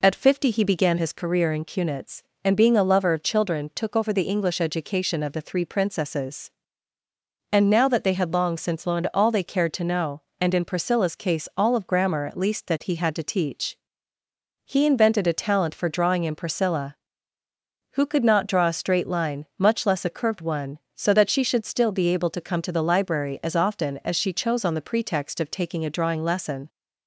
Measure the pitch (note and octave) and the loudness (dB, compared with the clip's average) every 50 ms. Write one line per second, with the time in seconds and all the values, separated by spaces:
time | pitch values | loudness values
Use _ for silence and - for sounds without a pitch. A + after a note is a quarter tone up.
0 | - G3 - - - C4+ C#4 - - B3+ G#3 - G#3 F3 F#3+ - F#3 F3 E3+ F3 | 4 4 2 6 4 4 4 4 0 0 2 2 2 0 2 2 4 2 4 2
1 | E3 D#3 - - - E3+ F3 F3+ E3+ D#3+ D#3 D#3 D#3 - - F#3+ F3+ D#3+ C#3+ C3+ | 0 -4 -4 -6 -4 -2 0 2 2 0 0 -4 -6 -6 -4 -2 -2 -2 -2 -6
2 | - - - - _ _ _ _ _ G3 G3+ E3+ A3 A#3 A#3+ A3 F#3+ F#3+ F#3+ G3 | -8 -12 -18 -20 _ _ _ _ _ 0 4 6 6 6 6 4 4 4 4 4
3 | F#3+ F3+ E3 D#3 - - - G#3+ G#3+ F#3+ E3+ D3+ D3 D3+ _ - A3+ G#3 - A3+ | 4 2 0 0 -2 -2 0 0 0 0 -2 -4 -4 -6 _ -6 -6 -2 -2 -2
4 | G#3+ A3 G3 G3 E3+ - G3+ G#3 G3 F3+ E3+ - F3 D#3 - E3 D#3 - - F#3 | 0 0 0 0 0 0 0 0 0 -2 0 0 -4 -2 -2 -6 -6 -2 -4 -2
5 | F#3 - - D3+ D3+ D3 D3 D#3 - - - F3+ F3 _ - G3+ F#3+ G3+ - - | -2 -2 -2 -2 -4 -4 -4 -6 -8 -4 -4 -4 -4 _ -2 -2 -2 0 -2 -4
6 | D3 - - D3+ C3+ C3 - - - - _ _ _ _ _ _ _ _ _ _ | -6 -4 -4 -6 -6 -6 -8 -12 -18 -20 _ _ _ _ _ _ _ _ _ _
7 | _ _ _ _ _ _ _ _ _ _ - G3+ G#3 G3 G#3 A3+ B3+ C4+ C4 A3 | _ _ _ _ _ _ _ _ _ _ 2 4 4 6 4 4 4 4 2 2
8 | - F#3+ F#3 F#3 F#3 E3 E3 F3+ F3+ F3 E3 D#3+ - F3 E3 D#3+ - F3+ F3 E3+ | 2 0 0 0 0 0 0 0 0 0 -2 -2 -2 -4 -4 -2 -2 -2 -2 0
9 | E3+ - - G3 G#3 A#3 A3+ G3+ F3 - - F#3 E3+ E3 - - E3+ E3+ F3+ F3+ | -2 0 0 2 2 2 2 0 -2 -2 -2 0 0 0 -2 -2 -2 -2 0 0
10 | E3+ D3 C#3 D3+ _ _ _ _ F3+ F3+ F3 F3+ F3 - - F3 - - A#3+ A#3+ | -2 -2 -4 -8 _ _ _ _ 0 2 2 0 0 0 -4 -6 -2 0 0 2
11 | G3+ E3 - _ - F#3+ E3 D#3 - - _ - G3+ A#3 B3 A3+ F#3 - F3+ F3+ | 2 0 -2 _ -2 -2 -2 -2 -2 -8 _ 0 0 2 2 0 0 0 0 0
12 | F#3+ F#3+ E3 D3 D3 - - E3+ F#3 G#3 G#3+ - _ - E3+ D#3+ - - F3 D#3+ | 2 0 0 -2 -4 -6 -4 -2 -2 -2 -2 -4 _ -4 -4 -2 -2 -4 -4 -2
13 | F3 D#3+ D#3 - D#3 - - G3 D#3+ C#3+ - - - - - _ _ _ _ _ | -2 -2 -2 -4 -8 -4 -2 -2 -2 -2 -4 -6 -8 -8 -8 _ _ _ _ _
14 | _ _ _ _ _ _ _ _ _ _ _ _ _ _ - C#4 D4 D4+ C#4+ A3 | _ _ _ _ _ _ _ _ _ _ _ _ _ _ 0 2 2 2 4 4
15 | G#3+ A3 A3 G#3+ F3 F3 E3 - - - G3+ G3 F3 D#3+ - - - E3 - - | 4 4 4 2 0 0 -2 -2 -2 0 0 0 0 -2 -2 -4 -4 -4 -2 0
16 | E3+ F3+ F#3 F3+ E3+ D#3+ D3+ - - D#3+ - - G3 F#3 E3+ D3 C#3 C#3+ - _ | 0 0 0 0 -2 -4 -4 -4 -6 -8 -4 -2 -2 0 0 -2 -4 -6 -10 _
17 | _ _ _ _ _ _ _ _ _ _ _ _ _ _ _ _ _ _ _ - | _ _ _ _ _ _ _ _ _ _ _ _ _ _ _ _ _ _ _ -2
18 | C#4+ C#4+ - C#4+ A3+ A3+ G#3+ G3+ F3+ - G3 F3+ F3 E3+ E3 - - - F#3 F3+ | 0 2 2 2 4 4 4 4 2 2 2 2 2 2 0 -2 0 0 0 0
19 | - - F3+ F3 E3 D3+ C#3+ C#3+ D3+ _ _ - F#3 G#3 A3+ - - G#3+ F#3+ - | 0 -2 -2 -2 -2 -2 -4 -6 -10 _ _ 2 2 2 2 2 0 0 -2 0
20 | - E3+ _ - - A3+ A3 - D#3+ E3 D#3 D3 C#3+ C3+ C#3 - _ _ _ - | -2 -6 _ -2 -4 -4 -4 -4 -4 -4 -4 -4 -6 -8 -10 -12 _ _ _ -2
21 | - G#3+ G3 G#3+ G#3 - - C4+ B3+ - - A#3 G#3+ - - - A#3+ A3 F#3+ F#3+ | 0 4 4 4 4 4 2 -2 0 0 0 -2 -2 -2 -2 0 0 0 2 0
22 | F3 F3 F3+ E3+ F3 E3+ - F3 - - F#3 E3+ D#3+ - D#3+ E3+ D#3 E3 F3 F#3+ | 2 2 2 0 0 -2 -4 -6 -6 -4 -4 -4 -2 -2 -2 -2 0 2 2 0
23 | G3 - E3 D3+ C#3+ C#3 C#3 - - E3 D#3 E3 F3 G#3 G#3 - E3 C#3+ C#3 C3+ | 0 0 -2 -2 -2 -4 -6 -6 -6 -2 0 0 0 0 -2 -2 -4 -4 -4 -4
24 | _ - - - - G3 F3 - - A#3 A#3 A#3+ - F3 D#3+ D#3 - - - A#3 | _ -4 -4 -2 -2 -4 -4 -2 -2 -2 -2 0 0 -2 -2 -2 -4 -2 -2 -2
25 | A3 - F3+ D3+ C#3+ - - - D#3+ - - - F3 E3 - E3 D#3+ D3+ D3+ - | -2 -2 -4 -4 -4 -4 -4 -6 -6 -4 -2 -6 -4 -4 -2 -4 -4 -2 -2 -2
26 | E3 E3 E3 D#3 D#3+ E3 F3 F#3 - - C#3 C3+ C#3 D3+ _ _ _ _ _ _ | -2 -2 -2 -2 -2 -2 -2 -2 -4 -6 -6 -6 -8 -12 _ _ _ _ _ _
27 | _ | _